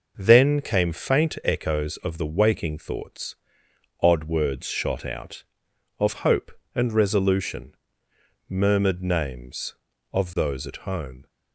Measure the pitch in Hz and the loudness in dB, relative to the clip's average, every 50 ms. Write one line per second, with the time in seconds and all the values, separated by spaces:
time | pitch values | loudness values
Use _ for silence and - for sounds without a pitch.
0 | _ _ _ - 92 101 117 123 135 143 147 147 - - - 92 87 87 82 - | _ _ _ -2 8 8 8 10 8 6 0 -2 -2 0 0 2 2 0 -2 -6
1 | - - 135 143 160 151 - - - - 82 - - 80 78 76 76 76 - - | -2 0 0 0 0 -2 -4 -4 -2 -2 -2 0 -2 -2 0 0 -2 -4 -6 -6
2 | - 87 80 80 82 76 78 90 107 113 107 - - 80 76 76 - - 65 57 | -6 -6 -4 -4 -4 -2 0 2 2 2 2 0 -4 -6 -6 -6 -8 -6 -6 -6
3 | - - _ - - - - _ _ _ _ _ _ _ _ _ _ _ _ _ | -8 -10 _ -14 -14 -14 -14 _ _ _ _ _ _ _ _ _ _ _ _ _
4 | - 87 87 80 76 78 82 80 76 71 67 65 - - - - - 71 65 62 | 4 4 4 4 0 -2 0 0 0 0 -2 -4 -8 -8 -6 -4 -4 -4 -4 -4
5 | - 64 58 57 55 - - - _ _ _ _ _ _ _ _ _ _ _ _ | -6 -8 -8 -8 -10 -14 -16 -20 _ _ _ _ _ _ _ _ _ _ _ _
6 | 104 107 - - - 160 104 - _ - - - _ _ _ 123 127 117 110 110 | 0 0 0 0 2 2 2 2 _ -10 -20 -20 _ _ _ -2 -2 2 2 2
7 | 104 98 104 101 95 98 95 98 95 - - 60 60 - _ _ _ _ _ _ | 2 4 2 2 2 4 2 2 0 -4 -8 -10 -12 -14 _ _ _ _ _ _
8 | _ _ _ _ _ _ _ _ _ _ 92 92 101 101 104 101 98 98 92 90 | _ _ _ _ _ _ _ _ _ _ -2 0 2 2 2 2 2 0 0 0
9 | 92 90 90 82 73 69 64 64 62 64 - - - - - _ _ _ _ _ | -2 0 0 0 0 -4 -6 -12 -14 -14 -12 -12 -12 -12 -14 _ _ _ _ _
10 | _ _ - 98 95 87 - 87 78 73 69 67 71 67 - - - 98 95 87 | _ _ -4 -4 -4 -2 -2 -2 -2 -2 -2 -6 -8 -10 -12 -10 -8 -6 -6 -6
11 | 73 65 64 64 65 _ _ _ _ _ | -6 -8 -12 -16 -20 _ _ _ _ _